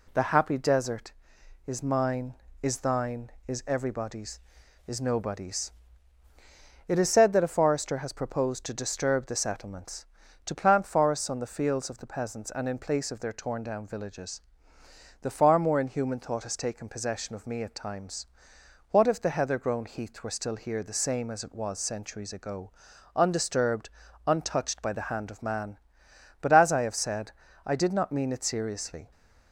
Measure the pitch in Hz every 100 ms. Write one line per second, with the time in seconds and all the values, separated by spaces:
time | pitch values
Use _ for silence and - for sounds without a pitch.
0 | - - 127 151 - 135 143 135 123 113
1 | - - - - - - - 123 139 135
2 | 131 127 127 120 - - 139 120 135 127
3 | 120 120 120 - - 123 143 135 127 117
4 | 110 113 104 - - - - - - 120
5 | 127 117 104 101 92 - - - - -
6 | _ _ - - - - - - - 180
7 | 180 220 220 196 170 - 156 151 - 135
8 | 139 - 131 147 131 127 - 120 123 -
9 | 139 135 127 120 120 98 104 95 90 -
10 | - - - - - - 196 196 196 160
11 | 151 147 - 127 120 - 147 135 - 120
12 | 120 - 120 113 107 131 127 127 - 147
13 | 139 117 117 110 127 117 113 107 107 107
14 | 104 98 92 - _ _ - - - -
15 | - - 135 - 151 165 165 147 131 143
16 | 131 127 - 117 117 - 123 117 113 117
17 | 117 113 - 107 120 117 110 - 104 98
18 | 95 - - _ - - - - _ 196
19 | 226 220 175 156 135 131 131 120 117 -
20 | 113 - 110 - 120 110 - 110 101 107
21 | - 123 117 110 - 110 107 98 - 110
22 | 104 107 101 98 104 98 95 - - -
23 | - - 175 170 - 135 123 113 - -
24 | - - - 160 - 143 - - 113 104
25 | - 113 107 104 113 107 104 101 _ _
26 | - - - - 135 156 165 143 117 -
27 | 123 107 110 - - - - 139 180 196
28 | 180 143 131 127 - 113 110 104 - 80
29 | - _ _ _ _